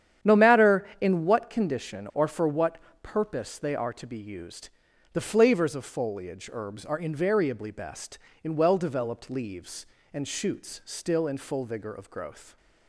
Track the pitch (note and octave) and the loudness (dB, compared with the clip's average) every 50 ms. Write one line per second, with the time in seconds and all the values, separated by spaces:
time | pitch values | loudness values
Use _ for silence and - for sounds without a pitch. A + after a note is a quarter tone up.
0 | _ _ _ _ _ G3 G#3+ G#3 G#3+ A#3 A#3+ A3+ A3 G#3 G3+ F#3+ G3 - - - | _ _ _ _ _ 6 8 8 10 8 10 8 8 8 6 4 0 -8 -6 0
1 | G3+ G3 F#3 E3+ D#3+ E3+ G#3+ A#3+ - - - A#3 G#3 E3 C3+ A#2 - - - G2 | 2 2 2 2 4 2 2 2 2 -4 -2 -2 -2 0 -2 -4 -6 -8 -12 -12
2 | G2+ G#2 _ - D3+ D3+ - - E3+ D3+ C#3+ D3+ E3 E3 - - - - _ _ | -12 -6 _ 0 -2 0 0 0 0 0 2 0 0 0 -2 -6 -20 -20 _ _
3 | - - - A3 G#3 G#3 - B2+ G#2 - - - - C#3+ C#3+ G#2+ A#2 A#2+ A2 - | -20 -4 -2 -2 -2 -2 -4 -8 -8 -8 -10 -8 -6 -4 -4 -2 -4 -6 -6 -10
4 | - A#2 B2 A2 G2+ G#2 G2+ F2 E2+ F2 - - - - _ _ _ _ _ _ | -12 -12 -12 -12 -10 -10 -10 -10 -12 -12 -16 -18 -20 -20 _ _ _ _ _ _
5 | _ _ - E3+ - - - A3 A3+ B3+ A#3+ E3+ E3+ D3 - C#3 - - - D3 | _ _ -6 -6 -4 0 6 6 8 8 8 4 2 -2 -2 -6 -12 -8 -6 -4
6 | B2 A2 G2+ G2+ F2+ F2 E2+ G2 - - - A#2+ G#2+ G2+ G#2 G#2 - - D3+ D#3+ | -4 -4 -4 -6 -8 -10 -12 -12 -14 -10 -8 -8 -8 -8 -10 -12 -8 -6 -6 -4
7 | F3 D#3 D#3 C#3 F3+ F#3+ A3 G#3+ E3+ C#3 B2 G2+ G#2+ G#2+ G2+ - F#2+ D2 - - | -4 -6 -2 -2 0 2 2 2 2 0 -2 -4 -8 -10 -10 -10 -12 -10 -10 -12
8 | - - - - _ _ _ _ - D#3 D#3+ D3+ D#3 E3+ G3 F#3 F3 D#3 B2+ C3 | -14 -14 -16 -20 _ _ _ _ -8 -6 0 2 4 4 4 2 0 -4 -4 -4
9 | A#2+ A#2 A#2 - - - C3 C3+ A#2+ G#2 F#2+ F2 - - - - - _ _ _ | -4 -4 -6 -10 -10 -8 -8 -6 -6 -6 -10 -12 -12 -14 -16 -16 -16 _ _ _
10 | _ _ - D3 C#3+ - - - - G3 C3 - - - - - _ - - - | _ _ -8 -8 -8 -6 -6 -4 -2 -2 -4 -4 -8 -16 -16 -16 _ -14 -14 -8
11 | - - E3 D#3+ E3 D3 C3+ C3+ - - D3 C3+ C3 G#2+ A2+ G#2+ F#2+ G#2+ G#2 - | -4 0 0 0 0 -2 -4 -6 -6 -6 -6 -6 -4 -6 -8 -8 -8 -10 -12 -12
12 | F#2+ _ - F#2+ F2 D2 - - - - - _ _ _ _ _ _ | -16 _ -10 -10 -10 -10 -12 -16 -20 -20 -20 _ _ _ _ _ _